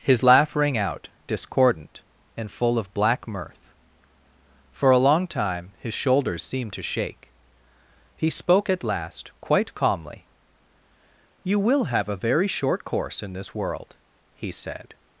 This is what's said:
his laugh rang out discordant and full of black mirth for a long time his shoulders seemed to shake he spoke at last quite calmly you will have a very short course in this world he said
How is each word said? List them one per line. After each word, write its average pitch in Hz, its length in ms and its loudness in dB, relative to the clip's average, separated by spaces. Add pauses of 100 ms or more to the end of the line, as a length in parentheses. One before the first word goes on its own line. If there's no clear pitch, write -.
his 127 200 4
laugh 131 320 6
rang 147 240 0
out 82 300 -4 (180)
discordant 110 720 0 (340)
and 110 160 -8
full 120 280 0
of 98 140 -6
black 110 340 0
mirth 98 420 -10 (1000)
for - 180 2
a 127 80 6
long 147 300 4
time 92 500 -4
his 113 160 -8
shoulders 127 500 0
seemed 123 300 -6
to - 80 -10
shake - 500 -6 (840)
he 156 160 0
spoke - 380 2
at 185 140 -2
last 90 480 -6 (100)
quite 185 340 0
calmly 92 500 -2 (1160)
you 202 160 0
will 233 260 2
have 113 240 0
a 101 60 0
very 127 320 0
short 156 360 -2
course - 380 -4
in 98 120 -10
this 92 200 -8
world 92 420 -4 (380)
he 98 180 -6
said - 440 -8 (240)